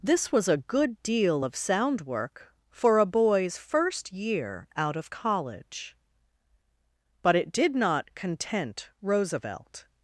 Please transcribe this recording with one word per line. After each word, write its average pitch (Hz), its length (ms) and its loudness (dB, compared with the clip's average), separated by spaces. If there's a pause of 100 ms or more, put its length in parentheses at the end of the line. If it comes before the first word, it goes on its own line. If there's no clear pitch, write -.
This 320 280 2
was 220 160 4
a 160 100 4
good 247 460 0
deal 185 420 2
of 127 120 -4
sound 214 480 0
work 123 500 -8 (160)
for 220 300 4
a 208 80 6
boy's 202 500 2
first - 560 -2
year 151 640 -6
out 151 180 -2
of 156 160 -8
college. - 880 -6 (1300)
But 175 140 4
it 170 160 0
did 277 240 0
not 175 400 0
content - 760 -6 (100)
Roosevelt. 185 840 -4 (160)